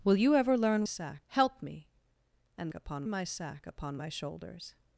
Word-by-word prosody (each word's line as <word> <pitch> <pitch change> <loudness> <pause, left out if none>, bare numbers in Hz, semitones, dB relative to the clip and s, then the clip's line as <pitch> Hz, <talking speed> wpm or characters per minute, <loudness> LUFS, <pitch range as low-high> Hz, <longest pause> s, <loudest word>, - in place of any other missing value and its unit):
will 195 0 +7
you 260 +9 +6
ever 260 -2 +5
learn 215 -2 +3
sack? 155 -8 -6
Help 265 0 +3
me, 155 - -12 0.7
and 160 -2 -7
upon 145 -2 -9
my 195 -3 -2
sack 160 -4 -7
upon 140 -2 -9
my 155 +3 -8
shoulders." 145 - -9
180 Hz, 170 wpm, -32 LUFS, 150-225 Hz, 0.7 s, will